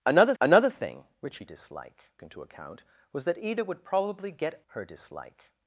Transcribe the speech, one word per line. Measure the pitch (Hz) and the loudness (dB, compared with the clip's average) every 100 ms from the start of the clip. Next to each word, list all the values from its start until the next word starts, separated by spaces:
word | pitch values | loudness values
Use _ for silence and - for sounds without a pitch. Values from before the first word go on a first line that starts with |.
Another | - 151 233 247 | 6 6 6 4
another | 135 185 254 | 6 8 6
thing | - 90 64 - _ | -2 -10 -10 -20 _
which | 143 - | -12 -12
he | |
dislike | 90 80 - 78 62 _ _ _ | -18 -18 -14 -16 -16 _ _ _
into | 80 - | -20 -16
account | 71 - 73 90 _ _ _ | -16 -16 -16 -16 _ _ _
was | 143 | -6
that | 135 175 | -4 -4
Ida | 214 226 | -4 -6
would | 196 175 | -6 -8
probably | - 190 202 190 196 | -2 -2 -2 -6 -12
get | 151 156 - _ | -6 -6 -6 _
her | 113 | -14
dislike. | 87 80 - 73 62 _ _ _ | -12 -16 -16 -16 -16 _ _ _